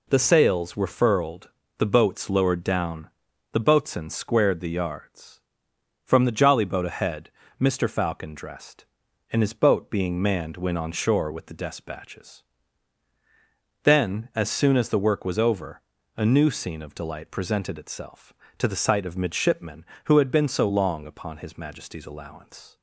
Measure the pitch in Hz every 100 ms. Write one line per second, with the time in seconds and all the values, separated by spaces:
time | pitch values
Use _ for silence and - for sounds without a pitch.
0 | _ - - 165 123 90 85 - 98 -
1 | 120 98 80 87 - _ _ _ 110 120
2 | 104 - - 98 92 87 87 92 85 82
3 | 82 _ _ _ _ 131 113 151 - -
4 | 78 - - 117 101 87 85 85 85 76
5 | - - - - _ _ _ _ _ _
6 | _ 131 123 110 139 131 98 95 87 -
7 | 95 78 78 _ _ _ 135 - 117 -
8 | 87 - 78 76 78 71 - - _ _
9 | _ _ _ 117 107 - 147 113 - 104
10 | 90 87 101 92 80 82 90 87 80 85
11 | - 104 78 78 - 80 82 - - 73
12 | - - - - _ _ _ _ _ _
13 | _ _ _ _ _ _ _ _ - 151
14 | 104 104 117 - 101 - 143 131 113 107
15 | 104 101 95 90 117 101 73 76 _ _
16 | _ - 107 135 151 - 92 80 76 -
17 | 80 78 78 - 92 104 95 78 - -
18 | - - _ _ - _ 113 101 - 104
19 | 92 90 90 - - 165 82 76 - -
20 | - 151 135 151 147 - 107 101 95 80
21 | 73 - 85 78 80 - 78 - - 80
22 | 76 73 71 78 - - - _